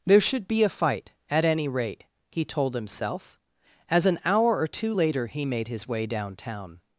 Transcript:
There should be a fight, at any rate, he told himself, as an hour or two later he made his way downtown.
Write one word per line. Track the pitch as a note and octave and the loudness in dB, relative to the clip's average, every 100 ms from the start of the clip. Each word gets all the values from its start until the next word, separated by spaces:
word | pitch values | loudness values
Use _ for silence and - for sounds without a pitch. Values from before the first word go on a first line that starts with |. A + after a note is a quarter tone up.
There | - G#3 | 6 6
should | - C4 F#3+ | 6 -4 -2
be | A3 | 2
a | G#3 | 2
fight, | - D3+ G#2 - _ _ | 2 0 0 -6 _ _
at | D3+ | 2
any | D#3+ D#3+ D3 | 2 0 -2
rate, | B2+ A#2 - - _ _ | -2 -4 -6 -18 _ _
he | E3 | -6
told | D3+ - C3+ | -4 -2 -2
himself, | B2 G#2+ - G#2 E3 - _ _ _ _ _ _ | -2 -8 -6 -6 -6 -12 _ _ _ _ _ _
as | E3+ F#3 | 2 2
an | F3 | 0
hour | E3+ G#3 A#3 F3 | 0 2 4 2
or | D#3 | -2
two | - A3 | -2 -2
later | G#3 D#3+ C#3 A#2 | 2 2 0 -4
he | D3 | -4
made | C#3 A#2+ A2 | -2 -2 -4
his | A#2 - | -6 -4
way | A2+ A2+ | -4 -2
downtown. | A2 G2+ G2 C3 G#2+ F#2 E2+ _ | -4 -6 -8 -10 -10 -10 -16 _